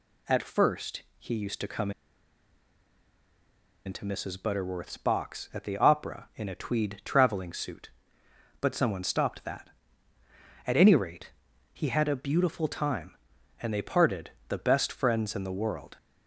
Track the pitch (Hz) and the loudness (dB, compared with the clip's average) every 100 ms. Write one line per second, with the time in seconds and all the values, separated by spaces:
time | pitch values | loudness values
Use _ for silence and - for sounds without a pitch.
0 | _ _ - 127 - - 165 90 - - | _ _ 0 0 0 2 2 2 -8 -12
1 | - _ - 113 98 - 107 - 101 101 | -18 _ -4 -4 -2 -4 -6 -2 -4 -4
2 | _ _ _ _ _ _ _ _ _ _ | _ _ _ _ _ _ _ _ _ _
3 | _ _ _ _ _ _ _ _ 98 - | _ _ _ _ _ _ _ _ -10 -6
4 | 101 98 98 92 107 101 92 90 85 - | -6 -4 -6 -4 -2 -2 -2 -4 -6 -4
5 | 123 104 - - - 104 - 98 131 151 | 0 0 -2 -12 -10 -8 -6 4 4 4
6 | - - - - 101 90 - 120 104 - | -2 -10 -14 -8 -6 -6 -2 0 0 -4
7 | - 143 127 98 90 - - 82 - _ | 0 4 4 2 -6 -8 -10 -12 -18 _
8 | _ _ _ - _ _ 139 - 127 95 | _ _ _ -20 _ _ -2 2 0 0
9 | 90 - 139 - - 87 - _ _ _ | -2 0 0 -2 -10 -10 -14 _ _ _
10 | _ _ _ - - - - 127 196 147 | _ _ _ -20 -20 -12 0 6 8 8
11 | 87 87 - _ _ _ _ - 143 151 | 4 -8 -18 _ _ _ _ -6 -2 0
12 | 147 135 139 160 175 - 160 - 147 107 | 0 -2 0 0 0 -2 -4 -2 -2 -2
13 | 82 _ _ _ _ _ 113 104 98 175 | -6 _ _ _ _ _ -4 -4 0 4
14 | 160 90 - - - 101 - 135 - - | 4 2 -8 -20 -6 -2 2 2 0 0
15 | 127 113 107 101 95 95 110 80 76 - | 0 2 0 -4 -4 -2 -2 -4 -10 -20
16 | _ _ | _ _